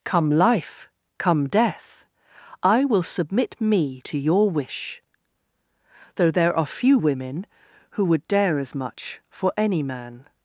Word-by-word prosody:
Come 165 -4 +1
life, 180 - +1 0.3
come 155 -5 +1
death, 220 +10 -1 0.6
I 220 +9 +4
will 210 -9 +2
submit 185 - -2
me 170 - 0
to 150 - -5
your 180 +9 +3
wish, 150 -7 -6 1.1
though 165 -2 +3
there 170 0 +2
are 160 -2 +1
few 265 - +3
women 145 - -2 0.5
who 200 - -1
would 165 -4 0
dare 200 -6 +2
as 135 -3 -5
much 130 -3 -8
for 185 -1 -2
any 205 -7 +1
man. 125 0 -9
170 Hz, 140 wpm, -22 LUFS, 145-200 Hz, 1.1 s, I